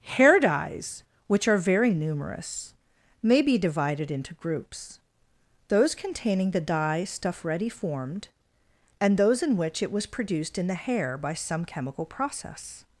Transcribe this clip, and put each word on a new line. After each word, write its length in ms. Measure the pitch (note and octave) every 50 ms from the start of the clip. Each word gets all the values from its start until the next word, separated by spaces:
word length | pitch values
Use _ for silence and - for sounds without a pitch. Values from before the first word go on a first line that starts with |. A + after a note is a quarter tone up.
| _
Hair 360 | - - - C4 C#4+ F4 G4
dyes, 640 | C#4+ F#3+ D3+ C#3 - - - - - - - - _ _ _ _ _
which 200 | - G3+ G3+ -
are 100 | A3+ G#3+
very 360 | G3+ E3 F#3+ F#3 G3+ A#3+ B3 F#3+
numerous, 800 | D#3 D3+ D#3 D3+ D3 - - - - E3 - - - - - _ _ _ _ _ _ _ _ _ _ -
may 180 | A3 B3 C#4+
be 160 | D4 C#4+ B3+
divided 540 | G#3 F3 E3+ D3 D#3+ C#3+ C#3+ D3 C#3+ D#3 C#3+
into 220 | D3 C3+ C3+ - E3
groups, 680 | _ - E3 D#3+ C3 - _ - - - - - _ _ _ _ _ _ _ _ _ _ _ _ _ _ _
those 260 | G#3 G3+ B3+ D#4+ -
containing 560 | - - F#4+ F4 - - A3+ G3 F#3+ F#3 F#3+
the 80 | F3+ F#3
dye 460 | D#3 D3+ E3+ D#3 D#3 D#3 D#3 E3 F#3
stuff 400 | - - - - F3+ F3 - -
ready 240 | E3 D#3 E3+ G#3+ A#3
formed, 580 | - - - E3+ D3 C3+ C3 C3 D#3+ G#3 - _ _ _ _ _ _ _ _ _ _ _ _ _ _ _
and 160 | G3+ G3+ G3+
those 260 | F#3+ G3+ G#3+ B3+ B3
in 140 | F4 D#4 A#3+
which 260 | F3+ E3 D#3+ - -
it 100 | A3 -
was 140 | G3+ G3+ G#3
produced 520 | - - - A3+ - F3+ D#3 D#3 - -
in 100 | G3+ F3+
the 80 | F3+ F#3+
hair 420 | E3+ - B3+ B3 A3 D3+ B2+ B2+
by 160 | C#3 D3 C#3+ D#3+
some 300 | - - - E3 D#3+ E3+
chemical 420 | - - D3+ B2+ C3+ C3+ - E3
process. 760 | - - - C4 - - - - - - - - - - - - _ _ _